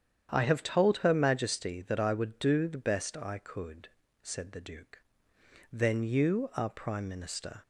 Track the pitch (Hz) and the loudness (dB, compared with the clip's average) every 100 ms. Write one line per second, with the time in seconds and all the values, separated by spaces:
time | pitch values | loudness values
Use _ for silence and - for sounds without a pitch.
0 | _ _ - 135 127 156 - 180 202 202 | _ _ -2 0 2 0 2 4 4 6
1 | 170 160 139 131 117 - 92 90 90 107 | 4 4 4 2 0 -4 -4 -6 -2 0
2 | 107 107 113 - 139 151 165 147 120 98 | 2 0 -4 0 2 2 0 -2 0 0
3 | - 156 101 101 - - 82 80 - _ | -2 -8 -8 -10 -10 -10 -10 -12 -20 _
4 | _ _ - - 92 92 92 80 87 - | _ _ -10 -10 -10 -12 -14 -16 -18 -20
5 | _ _ _ _ _ - - 117 117 113 | _ _ _ _ _ -20 -16 0 2 2
6 | 113 127 151 202 262 - 113 - - 104 | 2 2 4 2 -2 -2 -4 -4 -6 -4
7 | 101 90 90 - - - | -4 -6 -8 -10 -10 -12